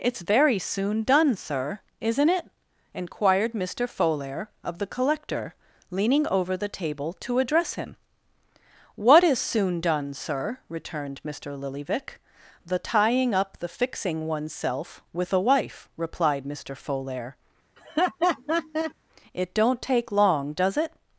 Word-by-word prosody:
'It's 245 -4 -1
very 235 - +5
soon 200 +3 -1
done, 280 +2 +5
sir, 145 +1 -4 0.2
isn't 275 +7 +3
it?' 365 0 0 0.4
inquired 195 +5 +1
Mister 210 +3 -2
Folair 155 - -2
of 170 0 -6
the 205 - -2
collector, 295 +7 -2 0.4
leaning 235 +11 +3
over 185 -1 +1
the 205 +1 -4
table 155 -2 -4
to 245 +5 -3
address 305 +6 +2
him. - - -8 1.0
'What 275 +11 +9
is 300 -7 +5
soon 190 -8 0
done, 150 -4 -1
sir?' 150 - -4
returned 150 -4 -7
Mister 145 -1 -7
Lillyvick. 140 - -5 0.5
'The 180 +1 -1
tying 235 +3 +3
up 195 +1 -1
the 175 - -4
fixing 175 -6 -3
oneself 155 -1 -4
with 180 +1 -3
a 190 - +4
wife,' 265 +8 +1
replied 155 -4 -1
Mister 145 -1 -7
Folair. 135 -2 -6 2.0
'It 180 0 -3
don't 235 +3 +3
take 240 -3 0
long, 180 -9 +3
does 185 +4 +1
it? 315 +1 0
190 Hz, 130 wpm, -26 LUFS, 155-240 Hz, 2.0 s, What